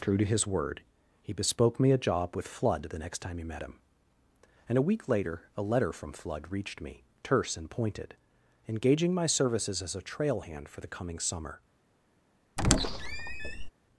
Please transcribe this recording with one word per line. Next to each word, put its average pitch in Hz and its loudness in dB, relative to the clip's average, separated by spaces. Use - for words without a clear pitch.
True 98 2
to 104 4
his 104 2
word, 85 -2
he - -10
bespoke 117 4
me 131 8
a 131 6
job 87 0
with 92 -4
Flood 82 0
the 82 -8
next 80 -8
time 87 -6
he 82 -8
met 78 -8
him, 69 -10
and 117 0
a 131 6
week 220 0
later 95 0
a 104 -4
letter 104 2
from - -10
Flood 78 -8
reached 98 -6
me, 71 -12
terse - 2
and 82 -10
pointed, - -4
engaging 143 4
my 175 0
services 117 2
as 92 -6
a 92 -6
trail 135 -2
hand 78 -10
for - -12
the - -12
coming 85 -8
summer. 80 -4